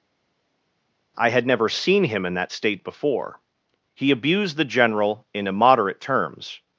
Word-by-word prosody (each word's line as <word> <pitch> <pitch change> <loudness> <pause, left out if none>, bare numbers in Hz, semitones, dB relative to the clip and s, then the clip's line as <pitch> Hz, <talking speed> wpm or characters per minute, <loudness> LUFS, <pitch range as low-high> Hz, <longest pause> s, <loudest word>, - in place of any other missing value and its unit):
I 120 - +3
had 125 +1 +1
never 115 -4 +2
seen 190 +1 +2
him 105 - -3
in 90 0 -4
that 90 0 -4
state 105 -4 -3
before. - - -5 0.6
He 135 +1 +1
abused 160 - 0
the 160 - +1
General 110 -4 +1
in 100 -1 -5
immoderate 115 +7 +3
terms. - - -4
120 Hz, 140 wpm, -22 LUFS, 105-140 Hz, 0.6 s, I